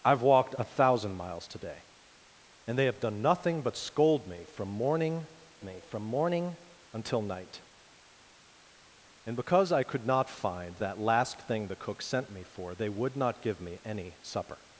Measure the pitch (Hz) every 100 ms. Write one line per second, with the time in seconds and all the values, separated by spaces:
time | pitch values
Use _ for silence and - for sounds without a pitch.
0 | 120 135 127 135 131 - 113 - 131 123
1 | 101 92 90 85 - - 90 80 - -
2 | - - - - - - - 123 135 117
3 | 117 104 131 175 170 165 120 - - -
4 | 156 147 95 87 85 - 98 101 131 160
5 | 160 165 151 - - - 98 92 - 110
6 | 110 131 170 175 175 170 - - - 110
7 | 110 120 104 92 92 - - - - -
8 | - - - - - - - - - -
9 | - - 113 120 - 180 185 156 131 135
10 | 110 131 131 - 101 90 87 87 101 98
11 | 110 113 127 - - 110 101 95 - 101
12 | - 127 104 98 90 - 90 90 107 101
13 | 127 135 127 - 117 90 87 87 110 104
14 | 90 - - 107 - - -